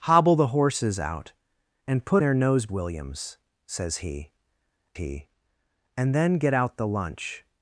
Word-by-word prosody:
'Hobble 170 +1 +8
the 155 -2 +4
horses 130 -7 +1
out 80 -2 -7 0.5
and 130 -3 -1
put 200 -4 +4
their 140 -6 +3
nose 130 -2 +3
Williams,' 80 -7 -7 0.3
says 85 -2 -4
he 75 -5 -10 0.6
he, 70 +1 -10 0.7
'and 130 +2 +1
then 170 +3 +3
get 145 -3 +2
out 125 -2 +1
the 110 - -2
lunch. 100 -6 -6
125 Hz, 140 wpm, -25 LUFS, -, 0.7 s, Hobble